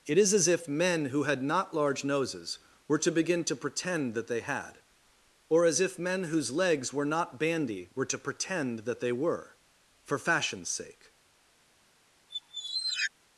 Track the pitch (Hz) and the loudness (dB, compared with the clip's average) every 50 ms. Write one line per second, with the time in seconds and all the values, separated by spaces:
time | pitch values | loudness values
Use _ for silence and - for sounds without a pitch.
0 | _ - 151 185 214 190 208 208 156 175 175 165 - 151 143 156 175 185 175 160 | _ 4 4 6 6 6 4 4 4 4 2 2 0 -4 -2 0 2 2 2 0
1 | 147 131 123 147 139 147 143 131 131 143 160 185 190 - - 156 147 143 139 - | 0 0 0 0 2 2 0 0 0 0 0 0 0 -2 -2 0 0 0 0 0
2 | - 139 143 139 131 - - 87 82 - - - _ _ _ _ _ - 147 151 | -2 0 0 0 0 -2 -4 -10 -10 -12 -14 -14 _ _ _ _ _ 0 0 2
3 | - 180 156 165 160 165 175 175 160 - 160 127 - 139 - - - 180 180 160 | 2 2 2 2 2 2 0 0 0 -2 -4 -4 -4 -6 -6 -4 -4 -2 -2 0
4 | 139 120 107 117 110 - 120 117 101 139 139 113 92 - - - _ _ _ _ | -2 -2 -2 -4 -4 -2 -4 -4 -2 -2 -4 -4 -6 -10 -16 -20 _ _ _ _
5 | _ _ _ _ _ _ _ _ _ _ 160 170 170 170 151 165 190 190 - - | _ _ _ _ _ _ _ _ _ _ 4 6 6 6 6 4 2 0 0 -4
6 | 170 180 185 190 185 156 160 160 139 113 123 165 190 180 160 143 127 - 127 143 | -2 -2 -2 -2 -2 0 0 0 0 0 0 2 4 4 2 2 0 -4 -2 -2
7 | 143 147 156 165 175 - - 120 156 165 170 165 147 120 104 92 90 - _ 131 | 0 0 2 0 0 -2 -2 -2 0 0 2 0 0 -2 -2 -6 -8 -8 _ -4
8 | 135 - - - - 143 - - - - 190 175 143 127 117 113 104 120 117 - | -2 -2 -4 -6 -4 -8 -6 -6 -6 -4 -2 -2 -2 -2 -4 -4 -4 -6 -4 -2
9 | 131 123 120 120 151 170 127 87 - - - _ _ _ _ _ _ _ _ _ | -2 -2 -2 0 0 0 0 -2 -6 -14 -20 _ _ _ _ _ _ _ _ _
10 | _ - 143 135 - 170 165 151 - - 120 98 87 - - - 85 - - _ | _ -4 -4 -2 0 0 0 2 0 -2 -6 -8 -6 -6 -6 -6 -8 -12 -16 _
11 | - - _ _ _ _ _ _ _ _ _ _ _ _ _ _ _ _ _ _ | -20 -20 _ _ _ _ _ _ _ _ _ _ _ _ _ _ _ _ _ _
12 | _ _ _ _ _ _ - - _ _ - - - - - - - - - - | _ _ _ _ _ _ -12 -12 _ _ -12 -12 -8 -4 -4 -2 -2 -2 -2 -2
13 | - - _ _ _ _ _ | -4 -4 _ _ _ _ _